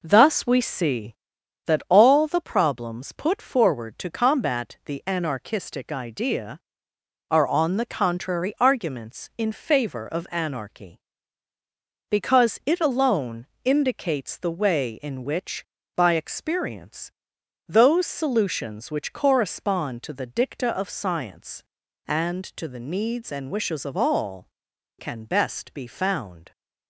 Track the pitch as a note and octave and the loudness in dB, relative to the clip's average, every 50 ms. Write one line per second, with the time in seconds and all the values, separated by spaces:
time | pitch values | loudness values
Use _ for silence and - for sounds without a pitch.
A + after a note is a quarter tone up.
0 | - D#3+ G3+ G#3+ C4 D#4 - - - A#3+ B3 B3+ A#3+ - - - F3+ D3+ C3 A#2 | 2 6 8 8 8 6 4 -2 0 2 2 2 2 -2 -4 -2 0 0 0 -2
1 | G#2 A#2 - _ _ _ _ _ _ _ _ _ _ - D#3+ D3 - _ F3+ G3 | -6 -10 -14 _ _ _ _ _ _ _ _ _ _ 0 0 0 2 _ 8 8
2 | A3+ B3+ C#4 D4 D#4 D4+ - F4 _ - - G#3 E3+ D3+ B2+ - A#2 A#2 A2+ A#2 | 10 10 8 6 4 2 0 -2 _ 0 2 2 4 4 2 -2 -6 -6 -6 -8
3 | B2+ - - - - D4+ G4+ - - - - C4 A#3 F#3+ D3 A#2 A2+ A2+ - - | -10 -12 -16 -4 -2 -2 -2 -2 -6 -2 2 4 4 4 4 0 -6 -10 -10 -8
4 | - F3 - - A#3+ C4 D4+ C#4+ F3+ C#3+ B2 A#2+ A#2+ _ - _ _ - C#3+ C#3 | -10 -8 -2 2 2 2 2 2 0 0 -2 -2 -4 _ -12 _ _ -8 -8 -6
5 | _ F#3+ F#3+ F3+ F3 D#3+ C#3 B2+ _ - - G3 - - - D3 B2 - D3+ C3+ | _ -2 -2 0 0 -2 -2 -4 _ -4 -6 -6 -6 -6 -8 -10 -6 -6 -6 -6
6 | B2 A#2+ A2 - A#3 C4+ G#3 B2+ G#2+ G#2 C3 E3+ _ _ _ _ _ _ _ _ | -6 -8 -6 -4 -2 -2 -2 -2 -4 -8 -12 -14 _ _ _ _ _ _ _ _
7 | _ _ _ _ _ _ D3+ D#3+ C#3+ - C#3 D3+ D#3+ E3+ F#3 G#3 A#3+ _ - - | _ _ _ _ _ _ 2 2 4 4 2 2 2 2 0 -2 -4 _ -2 0
8 | G#3 F3+ F3 F3 - - F3+ E3+ F3 F#3 - _ A#3+ C4+ C#4 A#3 - D#3 C3 A#2+ | 0 0 0 -2 -4 -4 -4 -2 -4 -6 -2 _ 2 2 2 2 -4 -6 -6 -6
9 | A2 A2+ - - - - _ - A3+ A3 G#3+ - - - D#4 C#4 B3 E3 - A#2 | -10 -12 -14 -16 -18 -16 _ -4 -4 -4 -4 -8 -2 0 2 2 2 -2 -4 -8
10 | A2 - - E3+ E3 - - E3+ E3 D3+ C#3 A#2+ G#2+ G2+ _ - G#2 F2 F2 _ | -8 -4 -6 -6 -6 -4 -4 -4 -2 -2 -4 -6 -8 -10 _ -16 -18 -18 -18 _
11 | _ _ _ _ _ _ _ _ _ _ _ _ _ _ _ _ _ _ _ _ | _ _ _ _ _ _ _ _ _ _ _ _ _ _ _ _ _ _ _ _
12 | _ _ G#3+ G#3 - - C4 B3+ A#3+ A3+ - - _ C4+ E4 - F4 C#4+ A#3+ B3+ | _ _ -2 -2 2 4 4 4 4 4 0 -4 _ -2 0 2 0 0 2 2
13 | C4+ C4 G#3 D#3 C3 A#2+ A#2 A2+ B2 _ _ _ _ B3 C#4 D4 C#4+ C4 A#3 - | 2 2 2 0 0 -4 -8 -10 -12 _ _ _ _ 2 2 2 2 0 -2 -2
14 | - F3 D#3 C#3 - - - - - E3+ E3 F3 G#3 G3+ F3 D3 C3 A#2+ A2 - | -4 -2 -2 -2 -4 -8 -12 -4 -4 -4 -2 0 0 2 2 2 0 -2 -4 -6
15 | - D3 C3+ C3 B2 C3+ D3 F3+ _ - - - - _ _ _ _ _ _ - | -8 -6 -6 -6 -4 -4 -4 -4 _ -6 -12 -12 -12 _ _ _ _ _ _ 2
16 | A#2+ E3+ E3+ E3 - - - - _ D#4 E4 F#4 D#4+ D3 A2+ F2 E2 G#2 - - | 2 4 2 0 -2 -4 -14 -8 _ -4 -2 -2 -4 -4 -6 -10 -14 -16 -18 -18
17 | - - _ _ _ _ _ _ _ _ _ _ _ - D#3+ A3 A#3 C#4 D#4+ F4+ | -20 -20 _ _ _ _ _ _ _ _ _ _ _ 2 6 8 8 8 6 4
18 | F4+ - - - D#4+ C#4+ B3 A#3 G#3 F#3 - - C3+ G#2+ G#2+ G#2 - - D3+ D3+ | 0 -2 -4 -4 -2 2 2 2 2 2 -2 -6 -6 -8 -8 -10 -10 -6 -6 -6
19 | - - _ - - C#4 C4 B3+ G#3+ - - - _ G3+ G3 F3+ D#3 C3+ B2 A#2+ | -6 -6 _ 0 2 4 4 4 2 0 -4 -6 _ 0 0 0 0 -2 -4 -8
20 | - - C#3 B2+ C3 A#2+ _ A#3 B3+ - - - B3+ A#3+ - - G3 - - - | -8 -10 -8 -8 -8 -6 _ -2 -2 -2 -2 -4 -4 -2 -2 -2 -6 -6 -8 -6
21 | - G3 F3 D#3+ B2+ G2+ F#2 F2 _ - - - _ _ _ _ _ _ _ _ | -4 -2 -2 -2 -4 -6 -10 -16 _ -18 -18 -18 _ _ _ _ _ _ _ _
22 | _ - D3 D#3 E3 F3 F3 F#3 F#3 - _ - E3+ C#3+ B2+ A#2+ A#2 C#3 F3 G3 | _ -4 -2 -2 -2 -2 -4 -6 -8 -10 _ -10 -10 -8 -8 -10 -8 -6 -4 -4
23 | G#3+ A3+ A#3 B3 A3+ - D3 C#3 C3+ C3 F3 G#3+ - - E3+ C#3 - C#3+ C3+ F3 | -4 -4 -4 -6 -6 -8 -8 -6 -6 -6 -6 -6 -4 -4 -6 -6 -6 -6 -2 0
24 | A3+ D4+ D4 E3 A2+ G2+ F#2+ F#2 - _ _ _ _ _ _ _ _ _ _ _ | 0 0 0 -2 -2 -4 -8 -12 -16 _ _ _ _ _ _ _ _ _ _ _
25 | - D3+ B2 A2+ A2 G#2+ E3+ G3+ E3+ A#2 - - - - _ D3+ B2+ A2+ - - | -10 -10 -8 -8 -6 -2 0 0 0 0 -4 -12 -14 -12 _ -10 -10 -10 -6 -4
26 | F#3 G3 G3 D#3 A2 F#2+ F2 E2+ E2+ - _ _ _ _ _ _ _ | -2 -2 -2 -2 -6 -8 -14 -18 -20 -20 _ _ _ _ _ _ _